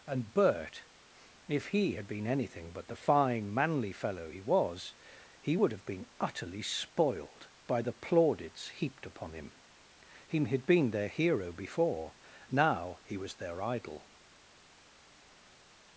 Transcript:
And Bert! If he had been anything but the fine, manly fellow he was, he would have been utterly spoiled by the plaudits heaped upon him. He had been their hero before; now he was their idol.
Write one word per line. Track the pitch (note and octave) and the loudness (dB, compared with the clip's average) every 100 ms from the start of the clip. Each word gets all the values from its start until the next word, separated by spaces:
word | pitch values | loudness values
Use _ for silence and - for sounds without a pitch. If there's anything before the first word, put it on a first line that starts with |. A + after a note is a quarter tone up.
| - | -4
And | C3+ G#2+ | -4 0
Bert! | - F#3+ F#2 D#2 - - - - - - - - | 4 4 4 -6 -12 -18 -20 -20 -20 -20 -20 -4
If | D3 - | -4 0
he | G3+ F3+ | 0 2
had | F#2 G#2 | -2 -6
been | G#2 | -4
anything | G#2+ C#3 B2 - E2+ | 0 0 -2 -6 -12
but | F2 - | -12 -10
the | |
fine, | D#3 - C#3+ C3+ A#2 G2+ | -4 4 6 6 2 0
manly | A2+ D#3 D3+ G#2 | 0 2 2 -2
fellow | F2+ A#2 F#2 D#2+ | -2 -4 -4 -8
he | F2 | -8
was, | G2+ F#3 G2+ F2 - - - - - - | 2 2 2 -4 -12 -16 -20 -20 -20 -8
he | - | -2
would | F3 F3+ | 2 2
have | G#2 | 0
been | - F#2+ - - | -8 -8 -10 -6
utterly | F3+ - F2 G2 | -6 -4 -8 -8
spoiled | - - - - D3+ F#2 C#2+ - - - - | -6 -6 -4 2 2 2 -8 -18 -20 -20 -2
by | B2 | 0
the | A#2+ | 0
plaudits | - - E3+ D#3+ G#2 E2 - - | -6 4 6 6 2 -6 -12 -14
heaped | - C#3+ - | -4 -4 -4
upon | - - F2 | -16 -12 -12
him. | D#2+ D2 - - - - - - - - | -10 -12 -16 -20 -20 -20 -20 -20 -20 -4
He | D#3+ | -2
had | B2 C3 | 0 0
been | - F3+ B2+ | 4 6 6
their | G#2 G2+ | 2 -2
hero | - E3 C3 F2+ | 0 2 2 -2
before; | E2+ G2 - E3 E2+ D#2 - - - - | -8 -6 0 0 0 -6 -12 -20 -20 -2
now | C3 D#3 G2 F2+ E2+ | 2 4 2 -4 -10
he | - G2 | -8 -8
was | F#2+ | -8
their | - F#2 F2 | -8 -8 -4
idol. | G#2+ B2 - D2+ - - - - - - - - - - - - - - - - - - - | -4 -4 -6 -14 -16 -20 -20 -20 -20 -20 -20 -20 -20 -20 -20 -20 -20 -20 -20 -20 -20 -20 -20